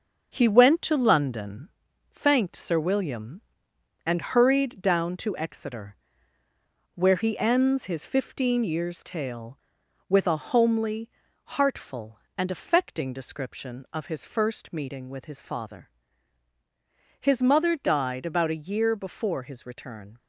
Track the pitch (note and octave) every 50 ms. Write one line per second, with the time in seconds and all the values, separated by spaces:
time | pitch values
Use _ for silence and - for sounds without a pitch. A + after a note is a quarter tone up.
0 | _ _ _ _ _ _ - - A#3+ A3+ G3+ A#3 B3 C4+ D#4+ - - - D#4+ C4+
1 | B3 A3+ F3+ D3 C#3+ C3+ A2+ A2 G2+ G#2 G2 A2 D3 - _ _ _ _ _ _
2 | _ _ _ - - C#4+ D4 C4 G3+ E3+ - - - - E3+ E3 D3+ F3 G3 G#3
3 | F#3+ D3+ B2 A2 G#2+ A2+ D3 G3+ _ _ _ _ _ _ _ _ _ _ _ _
4 | _ E3 F3 F3 - - - A#3+ A#3+ C4 C4+ C#4 C#4 B3 - F#3 - G3 F3 E3+
5 | E3+ F3 F3+ F3+ - A3 - - D#3+ - - - - C#3+ A#2+ A2+ G2+ G2+ G2+ _
6 | _ _ _ _ _ _ _ _ _ _ _ _ _ _ _ _ _ _ _ -
7 | F3 F#3 F#3+ F3 - A3 - - G#3 A3 B3 B3+ C4 C4 C4+ C4 - - F3+ D#3
8 | - - - C4+ - - - - B3+ B3 A#3+ A#3+ A#3 F#3 D#3 E3 F3 F3 E3+ -
9 | - - - E3 C#3 B2+ A#2+ A#2 A2+ A#2 C3+ _ _ _ _ _ _ _ _ _
10 | _ _ F#3+ G3 - F#3 D#3+ D3 - - - A#3+ A#3 A#3 A3+ A3 A3 G#3+ G#3+ A3
11 | A3+ _ _ _ _ _ _ _ _ - - - C#4 C#4 - - - - - B2
12 | A2 A2 A2 _ _ _ _ - F#3 E3+ - - - - - F4+ - - _ -
13 | C#3 C3 B2 C3+ B2+ - - - C3+ - - - - B2+ A#2+ B2+ - _ - D#3
14 | - - E3 D3 - - - A3+ G#3+ A3 A3 - - - - D#3+ C#3+ C3 C#3 C3+
15 | B2+ B2+ C3+ C3+ - - C#3+ - - - D3 B2 A2+ G#2 G#2 F#2 - _ _ _
16 | _ _ _ _ _ _ _ _ _ _ _ _ _ _ _ _ _ _ _ _
17 | _ _ _ _ - C#4 C4+ - B3+ B3 C#4 D4+ D4 E4+ E4+ C#4+ - F#3+ D#3 C#3+
18 | C3 B2+ B2+ C3 D3 E3+ D3+ F3 E3+ D#3 D#3+ D#3 D3 F3 G3+ A3 A3+ A3+ A3+ G3+
19 | G3 F3+ - - - G3+ E3+ C3+ A#2 - C3+ - - B2 B2 - - C#3 A2+ G#2+
20 | G2 G2+ A2+ - _